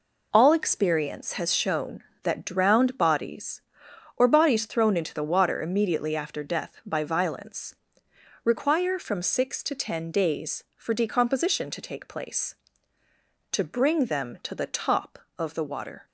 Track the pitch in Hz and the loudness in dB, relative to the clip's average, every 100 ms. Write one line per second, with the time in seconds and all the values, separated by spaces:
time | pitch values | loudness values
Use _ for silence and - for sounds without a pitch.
0 | _ _ _ 208 262 320 - - 185 165 | _ _ _ 6 8 6 0 0 2 2
1 | 147 - - - 170 - 196 160 - - | -2 -6 -10 -6 -2 -2 0 -2 -4 -10
2 | - _ 180 - - 175 190 226 254 - | -18 _ -4 -4 -4 2 4 6 4 2
3 | 165 151 - - - - _ _ - - | 2 2 -2 -10 -12 -14 _ _ -20 -20
4 | - _ 247 302 320 214 - 233 220 185 | -20 _ 6 6 6 2 0 2 2 2
5 | 160 - 151 180 175 - 165 190 202 160 | -2 -6 0 2 2 0 -2 0 2 0
6 | 156 156 147 151 147 170 - - 202 156 | -2 -4 -4 -8 -4 -4 -4 -14 -6 -4
7 | 156 165 185 143 - - - _ _ _ | -2 0 -2 -4 -12 -14 -14 _ _ _
8 | _ _ - - - 233 277 330 359 370 | _ _ -20 -4 -2 0 2 0 0 -4
9 | - 185 180 - 262 - - - - 165 | -4 -4 -2 -2 -2 -4 -8 -6 -4 -4
10 | 165 180 180 139 - - _ _ - 220 | -2 0 0 0 -6 -10 _ _ -4 -2
11 | 226 247 240 269 330 - 147 - - - | 0 2 2 2 0 -2 -4 -8 -10 -10
12 | - 131 - - - - _ _ _ _ | -10 -10 -8 -8 -8 -12 _ _ _ _
13 | _ _ _ _ _ - 156 - 285 330 | _ _ _ _ _ -4 -2 0 2 2
14 | 240 147 123 - - - 143 - - 226 | 0 -2 -4 -10 -10 -6 -6 -4 0 -2
15 | - - _ - 160 165 147 131 104 - | -2 -20 _ -8 -6 -4 -6 -6 -10 -14
16 | - | -18